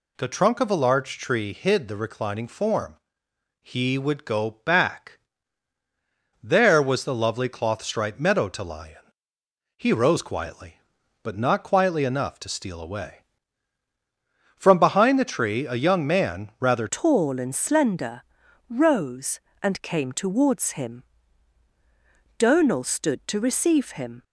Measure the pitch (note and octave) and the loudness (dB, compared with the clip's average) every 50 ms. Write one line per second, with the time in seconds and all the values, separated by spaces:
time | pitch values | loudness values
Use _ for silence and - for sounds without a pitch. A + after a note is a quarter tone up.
0 | _ _ _ - C3+ A#2+ - - F3+ A3 A#3+ - C4 G3+ G#3 E3 C3 B2 C3 C#3 | _ _ _ -8 -8 -8 0 4 4 4 4 2 0 0 2 2 4 4 4 2
1 | C3+ - - - - - B2+ A2+ G#2 G2+ G2 - - F#3 G#3 G3 B2+ G2 G#2+ G2+ | 0 -4 -14 -14 -4 -2 -2 -2 -2 -4 -8 -4 0 0 0 0 0 -6 -6 -6
2 | A2 G#2+ - - A2+ G#2 G2+ G#2+ A#2+ A#2 - - G3+ A3 G#3 C#3+ E2+ D2 D#2+ _ | -6 -8 -6 -6 -4 -4 -4 -6 -8 -10 -6 -4 -2 0 0 0 -2 -6 -14 _
3 | _ _ _ _ _ _ _ _ _ _ _ _ _ - - B2 B2+ B2+ C3 C3+ | _ _ _ _ _ _ _ _ _ _ _ _ _ -8 -4 -2 0 0 0 -2
4 | C3+ D3 D3 C#3+ _ - A2 G#2+ G#2+ A2 - _ _ - E3+ F#3 D3+ - - - | -2 -2 -4 -4 _ -4 -2 -2 -2 -4 -6 _ _ 0 2 2 2 0 -4 -10
5 | _ - - _ _ _ _ _ _ _ _ _ _ _ _ _ _ _ _ _ | _ -20 -20 _ _ _ _ _ _ _ _ _ _ _ _ _ _ _ _ _
6 | _ _ _ _ _ _ _ _ - G#2 D3+ G3+ A#3+ G#3+ E3 D3+ C#3 C3 C3 A#2+ | _ _ _ _ _ _ _ _ -2 2 4 4 6 6 6 6 4 2 0 0
7 | - D3 C3 A2+ A2+ A2+ A2 A#2+ B2+ B2 - - A#2+ A2 A2 - - - - A#2 | -2 -4 -2 0 0 0 0 -2 -4 -6 -4 -4 -2 -2 -2 -2 -6 -6 -4 -4
8 | G#2+ G#2+ G#2+ - D3 F#3 G#3 G3 A#2 F#2+ - - G2+ E2+ D#2+ D#2 D#2+ D#2+ D#2 - | -4 -4 -6 -2 0 0 2 2 -2 -2 -6 -10 -10 -10 -10 -12 -14 -18 -20 -20
9 | _ _ _ _ _ _ _ _ _ _ _ _ _ _ _ _ - A#3+ G3 A2 | _ _ _ _ _ _ _ _ _ _ _ _ _ _ _ _ -2 0 2 4
10 | A#2 D3 E3+ - - - G2 E2+ E2 D#2+ D#2 - F#2 F2 _ _ _ _ _ _ | 4 2 2 2 -2 -6 -8 -6 -6 -8 -12 -16 -20 -20 _ _ _ _ _ _
11 | _ _ _ _ _ A#2 G2 G2+ A#2 C#3 F#3+ G3 - - - F#3+ F#3+ F#3 E3 D#3 | _ _ _ _ _ -8 -6 -2 0 0 0 0 0 2 2 2 2 2 0 0
12 | C#3 B2 B2+ C#3 B2 F2+ - _ - F#2+ - - - G2 E2+ E2 E2 E2 G2 G#2 | -2 0 -2 -2 -4 -6 -8 _ -12 -10 -10 -10 -8 -10 -10 -10 -10 -10 -8 -8
13 | E2+ D2 - _ _ _ _ _ _ _ _ _ _ _ _ _ _ _ _ _ | -10 -10 -14 _ _ _ _ _ _ _ _ _ _ _ _ _ _ _ _ _
14 | _ _ _ _ _ _ _ _ _ _ _ _ - F#3+ F#3+ E3+ F3 D#3+ - F#3+ | _ _ _ _ _ _ _ _ _ _ _ _ 6 6 8 8 6 4 6 4
15 | A3 B3+ C#4 C4 B3 - - - B2 G#2+ G#2 A#2 D3 B2 B2 A#2+ C3 F3 F#3+ F3+ | 4 4 4 2 0 -2 -2 -2 -2 0 0 -2 -2 -2 -4 0 2 2 2 2
16 | D3 C#3 E3+ F#3+ E3 G#2 E2 F#2 G#2+ G2+ _ _ C3 B2+ B2 A2+ A2+ G#2 - - | 2 0 0 0 0 -2 -4 -8 -10 -12 _ _ 2 2 2 2 0 -6 -6 0
17 | - E4 D4 G#3+ D#3+ C#3 C3 B2+ B2+ B2+ C3 - - - D4 D#4 D4 A#3 F#3+ D#3+ | 2 2 2 4 2 0 -2 -4 -6 -6 -4 -6 -2 0 2 2 2 2 0 -4
18 | C#3 A#2 A#2 A#2+ _ _ _ _ _ _ _ _ _ _ A#3 A#3+ D#4 E4 C#4+ G#3+ | -6 -8 -8 -12 _ _ _ _ _ _ _ _ _ _ -2 2 4 4 4 2
19 | D#3 B2+ B2 B2+ C3+ - - - _ _ _ _ - G3+ F#3 - - - - D#3+ | -2 -6 -8 -8 -8 -8 -8 -8 _ _ _ _ -2 -2 -2 -4 -6 -4 -4 -4
20 | C3+ B2+ - - - F#3+ F#3 A#3+ C#4+ C#4+ A#3+ - - - - - C3 A2+ A#2+ B2 | -4 -4 -6 -4 -4 -2 0 2 2 2 2 0 -4 -6 -4 -6 -8 -8 -10 -16
21 | - _ _ _ _ _ _ _ _ _ _ _ _ _ _ _ _ _ _ _ | -20 _ _ _ _ _ _ _ _ _ _ _ _ _ _ _ _ _ _ _
22 | _ _ _ _ _ _ _ _ A3 A3+ C#4+ F4 E4 B3+ E3+ B2+ B2+ - - - | _ _ _ _ _ _ _ _ 4 4 6 6 4 4 2 0 -2 -4 -6 -2
23 | - D#3+ C3 - _ - - G#3 G#3+ C4 - - - E4+ E4 D4 B3 - - - | -2 -2 -2 -2 _ -6 -4 -2 -2 -2 -2 0 2 2 2 2 0 -2 -8 -10
24 | C3 A#2+ A#2 A#2+ _ _ | -10 -10 -10 -16 _ _